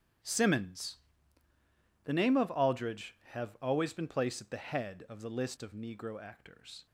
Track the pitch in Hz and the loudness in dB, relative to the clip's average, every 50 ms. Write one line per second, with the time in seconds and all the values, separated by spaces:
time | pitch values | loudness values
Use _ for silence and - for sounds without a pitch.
0 | _ _ _ _ _ - - - 233 214 160 120 98 90 92 - - - - _ | _ _ _ _ _ -4 2 4 6 6 6 4 0 -4 -10 -10 -10 -10 -12 _
1 | _ _ _ _ _ _ _ _ _ _ _ _ _ _ _ _ _ _ _ _ | _ _ _ _ _ _ _ _ _ _ _ _ _ _ _ _ _ _ _ _
2 | _ - 143 165 196 240 262 277 - - - 147 139 135 127 113 120 117 110 104 | _ 0 2 4 6 6 6 6 4 2 4 6 6 6 6 4 0 -4 -4 -4
3 | - - - _ _ - - 120 120 110 - - - 127 139 151 165 156 - - | -10 -14 -16 _ _ -10 -6 -4 -4 -6 -6 -4 0 2 2 2 2 0 -2 -6
4 | 165 - - 139 127 123 - - 110 _ - 104 - - - 139 113 101 95 90 | -6 -2 0 2 2 2 0 -4 -8 _ -10 -10 -8 -4 -2 -2 -2 -4 -8 -12
5 | - - 117 104 110 117 113 123 127 123 - - 117 104 101 107 113 117 113 104 | -14 -14 -12 -10 -8 -4 -2 -2 -2 -2 -4 -10 -12 -10 -8 -8 -8 -8 -8 -6
6 | 113 113 107 101 104 101 113 _ _ - - - - - - - - _ | -8 -8 -6 -8 -10 -12 -14 _ _ -20 -20 -20 -20 -18 -18 -18 -18 _